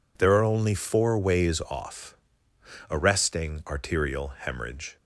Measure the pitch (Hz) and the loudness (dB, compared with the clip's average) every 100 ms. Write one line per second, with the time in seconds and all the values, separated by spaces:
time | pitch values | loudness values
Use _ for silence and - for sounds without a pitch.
0 | _ - 95 101 110 110 110 101 - 110 | _ 2 6 6 4 2 0 -2 0 2
1 | 117 113 95 90 85 80 - 67 - - | 2 2 2 4 2 0 -6 -8 -10 -14
2 | - _ _ _ _ _ - - - 78 | -18 _ _ _ _ _ -20 -20 -6 2
3 | 92 98 - 85 80 78 - 73 - 82 | 2 2 -2 -4 -6 -8 -8 -8 -2 -2
4 | 73 67 69 65 - 62 58 71 - - | 0 -4 -8 -10 -10 -8 -10 -10 -14 -16